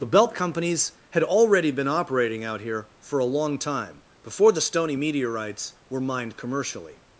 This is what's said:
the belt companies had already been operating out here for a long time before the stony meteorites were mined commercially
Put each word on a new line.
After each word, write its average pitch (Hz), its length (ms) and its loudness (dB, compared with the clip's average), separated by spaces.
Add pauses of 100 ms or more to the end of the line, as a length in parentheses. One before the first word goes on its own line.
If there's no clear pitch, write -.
the 123 60 -6
belt 214 260 4
companies 170 600 -2 (180)
had 160 140 2
already 190 480 4
been 135 160 -2
operating 123 560 0
out 110 160 -4
here 110 260 -6 (120)
for - 180 -6
a 131 80 2
long 147 320 0
time 113 460 -6 (180)
before 202 320 4
the 165 80 -2
stony 160 340 -2
meteorites 120 800 -4 (160)
were 131 140 -6
mined 127 340 -4
commercially 117 640 -8 (200)